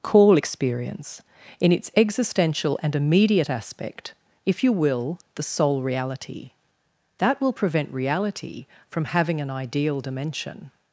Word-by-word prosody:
Call 205 -3 +8
experience 125 -4 -3 0.4
in 175 0 +5
its 175 - 0
existential 200 - +2
and 150 -1 -2
immediate 170 +3 +4
aspect, 120 -6 -8 0.3
if 190 +6 -1
you 255 - +5
will, 150 - -1 0.2
the 150 - -6
sole 145 -3 0
reality; 130 0 -6 0.7
that 275 +1 +1
will 265 -1 +1
prevent 165 -10 -1
reality 140 - -4 0.2
from 165 -2 -3
having 170 -1 0
an 140 -2 -6
ideal 135 +2 -3
dimension. 135 +2 -8
150 Hz, 125 wpm, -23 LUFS, 135-190 Hz, 0.7 s, Call